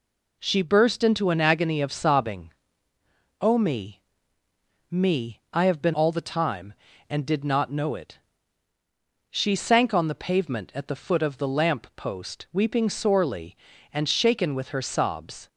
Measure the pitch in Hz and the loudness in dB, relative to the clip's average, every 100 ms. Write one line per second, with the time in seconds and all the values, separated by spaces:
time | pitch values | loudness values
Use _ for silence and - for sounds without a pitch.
0 | _ _ _ _ - 196 160 208 233 - | _ _ _ _ -2 -2 4 4 4 2
1 | 226 208 196 165 156 160 165 151 139 - | 0 2 2 2 2 2 0 0 -2 0
2 | 160 139 117 95 82 _ _ _ _ _ | 2 2 0 -8 -12 _ _ _ _ _
3 | _ _ _ _ 214 233 202 120 98 - | _ _ _ _ 0 2 0 -2 -6 -16
4 | _ _ _ _ _ _ _ _ _ 175 | _ _ _ _ _ _ _ _ _ 0
5 | 185 147 117 110 _ 170 185 160 165 151 | 0 0 -4 -12 _ 0 2 2 0 2
6 | 160 165 - 170 156 95 98 - _ - | 0 0 -4 -2 -2 -4 -10 -20 _ -20
7 | _ 147 135 151 143 139 135 147 147 104 | _ -4 -2 -2 0 0 0 -2 -4 -6
8 | 78 - _ _ _ _ _ _ _ _ | -10 -20 _ _ _ _ _ _ _ _
9 | _ _ _ - 208 196 - 233 247 190 | _ _ _ -4 0 -2 4 4 4 2
10 | 160 147 - 185 165 117 90 139 - 135 | 0 -4 0 -2 0 -6 -6 -10 -8 -10
11 | - 170 156 131 139 135 165 139 - - | -2 0 0 -2 -2 0 0 0 -6 -10
12 | 131 95 90 - - 175 220 240 220 - | -8 -6 -10 -16 -6 -2 0 0 -2 0
13 | 214 196 160 95 82 _ - - _ 147 | 2 2 2 -4 -10 _ -20 -20 _ -6
14 | 151 - 233 233 165 135 131 135 - - | -2 2 2 2 -2 -2 -4 -6 -4 -2
15 | 117 80 80 - - | -2 -2 -10 -18 -20